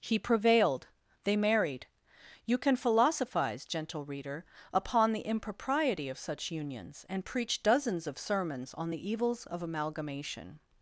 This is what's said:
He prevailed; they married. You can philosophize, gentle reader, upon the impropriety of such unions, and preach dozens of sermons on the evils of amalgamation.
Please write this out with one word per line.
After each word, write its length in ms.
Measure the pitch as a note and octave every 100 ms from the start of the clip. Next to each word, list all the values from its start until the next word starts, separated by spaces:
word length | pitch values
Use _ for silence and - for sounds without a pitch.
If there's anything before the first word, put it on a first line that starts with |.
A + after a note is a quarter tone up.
He 140 | - A3
prevailed; 680 | - A3+ A3+ A#3 F3+ C3 - _ _ _
they 140 | - G#3
married. 480 | G#3 A3 E3+ B2+ - _ _ _ - -
You 120 | - B3
can 180 | C#4+
philosophize, 880 | B3+ B3 A3+ C4 D#4+ A#3+ F3+ B2+ A2
gentle 380 | - E3 D#3 D#3
reader, 420 | C#3+ C#3+ C#3 D3 - - -
upon 400 | F#3+ - A#3+ A3
the 80 | A3
impropriety 880 | - A3 - G3+ - C#4+ D4+ F3+ C#3
of 80 | C3
such 320 | - D3 -
unions, 540 | D#3+ D3 B2 F2+ - -
and 160 | F#3+
preach 400 | - B3+ A#3 -
dozens 460 | G#3 B3 B3+ F3 D#3+
of 100 | C3
sermons 560 | - G3 F3 C3 B2+
on 180 | - E3
the 200 | E3 G3
evils 380 | A3 A#3+ A#3+ -
of 160 | F3
amalgamation. 960 | E3+ D#3+ D3+ D3+ D3+ C#3 D3 - E2+ D3+ _ _